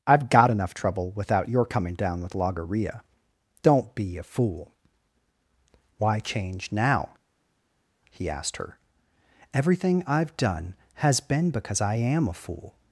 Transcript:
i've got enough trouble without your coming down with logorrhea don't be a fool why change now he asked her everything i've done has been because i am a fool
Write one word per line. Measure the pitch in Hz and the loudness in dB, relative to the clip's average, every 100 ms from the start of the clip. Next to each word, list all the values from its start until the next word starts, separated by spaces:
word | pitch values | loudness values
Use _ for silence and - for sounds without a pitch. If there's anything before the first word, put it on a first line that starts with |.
| - | 6
i've | 147 123 | 4 6
got | 120 123 | 6 6
enough | 104 92 | 2 -2
trouble | - 101 92 90 | -2 -4 -2 -6
without | 104 98 101 92 | -6 0 0 2
your | 123 117 | 0 0
coming | 123 87 90 | -2 -4 -2
down | 98 87 | -4 -4
with | 87 | -6
logorrhea | 95 92 85 82 107 101 113 _ _ _ _ _ _ | -2 -2 -4 -4 -4 -4 -8 _ _ _ _ _ _
don't | 156 139 113 - | 4 6 2 -6
be | 98 87 | -6 -6
a | |
fool | - - 117 80 - _ _ _ _ _ _ _ _ _ _ _ _ _ | -6 -2 0 -2 -14 _ _ _ _ _ _ _ _ _ _ _ _ _
why | 107 107 | -2 -2
change | - 113 92 92 - | -4 -6 -6 -8 -6
now | 104 127 113 - _ _ _ _ _ _ _ _ _ _ | -2 2 0 -2 _ _ _ _ _ _ _ _ _ _
he | - 87 | -8 -6
asked | 73 - - | -4 -8 -8
her | 50 - _ _ _ _ _ _ - | -12 -12 _ _ _ _ _ _ -4
everything | 135 151 180 185 180 175 | 0 2 2 2 2 2
i've | 151 160 | 0 0
done | - 113 82 87 - _ | 0 0 0 -8 -14 _
has | - 147 135 | 0 2 2
been | - 139 170 | 0 0 0
because | 123 - 101 | -2 -4 -2
i | 101 | 0
am | 113 117 156 120 | 0 0 0 -2
a | |
fool | 82 - 85 - _ _ | -4 -10 -12 -12 _ _